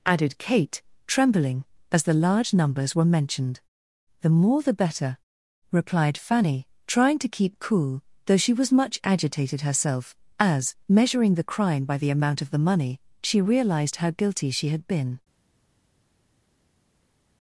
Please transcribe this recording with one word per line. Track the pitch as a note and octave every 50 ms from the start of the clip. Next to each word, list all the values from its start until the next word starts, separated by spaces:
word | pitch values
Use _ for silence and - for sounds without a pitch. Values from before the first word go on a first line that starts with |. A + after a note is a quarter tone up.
| _
added | F3+ F3+ D3+ D#3 C#3+ -
Kate, | _ - - C4 A3+ D3 - - - _ - - - _
trembling | - - C4+ C4+ C4 G#3 F3+ C#3+ C3 B2+ B2+ C3+ _ - - - _
as | - E3+ -
the | F3 D#3+
large | D#3 E3 F3+ G3 A3 A#3+ - -
numbers | F3+ D#3 C#3+ C3 C#3 C#3 C#3 -
were | E3+ D#3+
mentioned. | E3+ E3+ D#3+ C#3+ C#3 - - C3 B2+ B2+ - _ _ _ _ _ _ _ _ _ _ _ _
"The | - D#3+
more | D#3+ E3 F3+ G#3+ C4 D4+
the | D4 C#4 G#3+
better," | - G3 E3 - - C#3+ C3 C3 _ _ _ _ _ _ _ _ _ _ _
replied | - E3+ E3 - - E3+ D#3 D3 C#3+
Fanny, | - - - A#3 A#3+ G#3 D#3+ C3+ C3 C3+ _ - _ _
trying | - - A#3+ B3+ C#4 D4+ C#4
to | - A3 -
keep | - G3+ F#3 - _
cool, | - - A3+ F#3 D3 C3+ C3 C3+ _ - - - _
though | - G3 F#3+
she | - - A#3+
was | A3+ C4+ B3
much | C4 C4 C4+ A#3 - - -
agitated | F#3+ G3 E3+ - C#3+ - D3+ C#3 C3 D3+ C3+
herself, | D3 C#3+ C#3 - - D3+ C3 B2+ B2 - - _ - - _
as, | - G#3+ F#3+ D#3 C3+ B2+ - - - -
measuring | - F#3+ G#3 B3+ B3 - B3+ A#3 G#3 F3+
the | E3 D#3+ -
crime | - - G#3 F#3 D#3 C#3 C3+
by | C#3 C#3+
the | C#3 D3 C#3+
amount | C#3+ D3 D3 D3 D3 C#3
of | D3 C3+
the | D#3 D3 D3+
money, | F3+ G3 F3 C#3 B2+ C3 - _ - - _
she | - - - G#3
realized | F#3 G3 A#3+ C4 B3+ G#3 E3+ D3+ D3 D3 -
how | - E3+ E3+
guilty | E3 - G#3 G3+ F#3+ - D3 C3+
she | B2+ - - D3
had | D#3 D#3+ -
been. | - G3+ D#3 C3 B2+ B2 - _ _ _ _ _ _ _ _ _ _ _ _ _ _ _ _ _ _ _ _ _ _ _ _ _ _ _ _ _ _ _ _ _ _ _ _ _ _ _ _ _ _ _ _ _